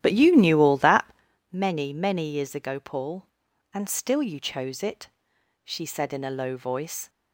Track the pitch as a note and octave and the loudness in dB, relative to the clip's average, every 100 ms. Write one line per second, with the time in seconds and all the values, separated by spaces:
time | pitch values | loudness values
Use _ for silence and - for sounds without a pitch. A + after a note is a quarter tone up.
0 | - G#3 D#4+ E4+ F3 D3+ D3 C3+ D3 G#3 | 0 4 6 8 6 6 6 6 6 4
1 | - _ _ _ _ F3+ G3 D#3+ C#3 D3 | 2 _ _ _ _ -6 -4 -4 -6 -4
2 | G3 F#3 D#3 D3 C#3 D3 C3 C#3 - C#3+ | -2 -2 -4 -4 -6 -8 -8 -10 -8 -8
3 | C#3 F#3 _ _ _ _ _ G3 G3+ - | -8 -12 _ _ _ _ _ -8 -6 -6
4 | - C#4 B3+ D3 - C3+ C3 C3 G#3 - | -2 -2 -2 -6 -8 -6 -8 -6 -8 -8
5 | - _ _ _ _ _ - - D#3+ - | -20 _ _ _ _ _ -14 -10 -8 -6
6 | C#3+ C#3 C3+ C3 C3 B2+ B2+ B2+ D#3+ - | -4 -4 -6 -6 -6 -6 -6 -6 -6 -12
7 | - _ _ | -14 _ _